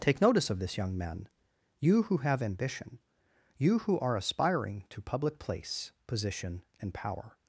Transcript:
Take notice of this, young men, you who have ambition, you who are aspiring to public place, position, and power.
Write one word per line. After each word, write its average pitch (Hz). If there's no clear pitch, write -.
Take -
notice 220
of 101
this, 92
young 95
men, 87
you 202
who 190
have 135
ambition, 120
you 180
who 202
are 123
aspiring 104
to -
public 147
place, -
position, 95
and 95
power. 107